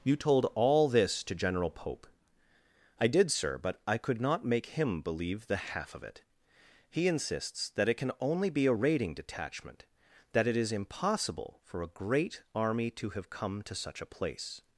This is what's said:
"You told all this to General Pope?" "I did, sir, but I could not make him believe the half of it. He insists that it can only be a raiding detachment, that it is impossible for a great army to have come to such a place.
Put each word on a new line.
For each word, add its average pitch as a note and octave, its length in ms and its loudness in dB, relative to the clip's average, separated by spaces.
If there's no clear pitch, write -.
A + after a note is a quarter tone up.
"You C3+ 120 4
told C#3 400 4
all C#3+ 320 6
this A#2 360 4
to G2 120 -6
General F2+ 340 0
Pope?" - 380 -8
"I A#2 80 4
did, D#3 240 4
sir, C2+ 260 -2
but F#2 300 -4
I G#2+ 100 2
could A#2+ 220 -2
not C#3+ 260 0
make A#2+ 320 0
him A2+ 240 0
believe F2 460 -4
the G2 100 0
half - 380 -8
of - 80 -12
it. - 200 -16
He E3+ 180 0
insists - 640 -2
that G#2 180 2
it A#2 80 4
can C3 240 -2
only F3 300 0
be C#3+ 160 2
a C3 80 6
raiding A#2+ 420 2
detachment, - 720 -12
that A2+ 140 4
it A#2 100 0
is A2+ 140 0
impossible G#2+ 920 -4
for - 180 -8
a E2+ 60 -4
great B2+ 560 -4
army A2+ 360 0
to G#2+ 200 -8
have - 180 -10
come G2+ 340 -6
to - 120 -10
such - 260 -10
a - 40 -8
place. - 560 -8